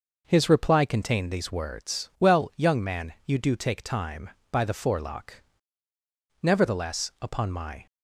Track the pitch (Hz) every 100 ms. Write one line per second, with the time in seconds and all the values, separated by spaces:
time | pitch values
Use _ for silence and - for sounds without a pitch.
0 | _ _ _ 170 151 160 - 156 147 117
1 | - 113 90 90 - 87 76 58 - -
2 | - _ 185 175 - - 165 139 98 87
3 | 82 - - 135 135 120 131 104 - 120
4 | 82 76 95 _ _ 123 107 - 131 90
5 | 73 - - - _ _ _ _ _ _
6 | _ _ _ _ 165 190 160 92 82 -
7 | - _ 131 - 104 90 78 71 - _